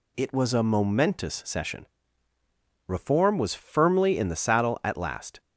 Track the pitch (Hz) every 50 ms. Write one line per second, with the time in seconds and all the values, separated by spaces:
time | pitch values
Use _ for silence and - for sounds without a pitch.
0 | _ _ _ - - - - 131 131 117 123 117 113 110 110 104 104 101 101 113
1 | 151 208 185 - - 82 - - - - - 85 76 - - - - _ _ _
2 | _ _ _ _ _ _ _ _ _ _ _ _ _ _ _ _ _ - 92 90
3 | _ - 139 160 185 202 214 175 113 92 - - _ - - 151 156 175 185 185
4 | 190 190 190 - 107 87 82 - - - 113 117 117 120 117 - - - - -
5 | 87 78 60 - - - - - _ _ _